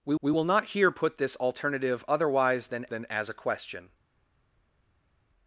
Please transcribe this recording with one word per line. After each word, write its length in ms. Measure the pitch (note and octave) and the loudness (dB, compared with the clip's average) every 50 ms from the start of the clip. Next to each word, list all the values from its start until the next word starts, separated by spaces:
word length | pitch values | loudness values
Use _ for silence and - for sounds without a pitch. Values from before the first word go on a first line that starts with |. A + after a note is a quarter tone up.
| _ | _
We 120 | C#3+ D3 D#3 | 0 -2 0
we 120 | - C#3+ | 2 2
will 140 | D#3 D#3+ D#3+ | 2 2 2
not 200 | E3+ F#3+ G#3+ G#3 | 2 2 0 0
here 260 | - - G3+ F#3+ F3+ | 0 0 2 2 2
put 260 | - - D#3+ D#3+ - | 2 2 -2 -2 0
this 180 | - C#3 C3 - | -2 -4 -4 -2
alternative 640 | - B2+ B2+ B2 - - C#3+ C#3+ C3 C3 B2+ B2 A#2+ - | -2 -2 -2 -2 -2 -4 -2 -2 0 0 0 0 -2 0
otherwise 600 | - D3 D3+ E3 D3 C3+ C3+ C3 B2+ B2+ B2 A#2 | -2 0 2 2 2 4 4 4 4 2 0 -2
than 180 | - A#2+ A#2+ B2 | -6 -8 -8 -6
than 200 | - A#2 A2+ A#2 | -6 -8 -8 -6
as 240 | - G#2+ G#2+ G#2+ A2 | -4 -4 -4 -4 -4
a 40 | G#2+ | -8
question. 560 | - - B2+ G#2+ - - - - F2+ F2 F2+ _ _ _ _ _ _ _ _ _ _ _ _ _ _ _ _ _ _ _ _ _ _ _ _ _ _ _ _ _ _ _ | -4 -2 -2 -2 -2 -6 -12 -14 -14 -16 -18 _ _ _ _ _ _ _ _ _ _ _ _ _ _ _ _ _ _ _ _ _ _ _ _ _ _ _ _ _ _ _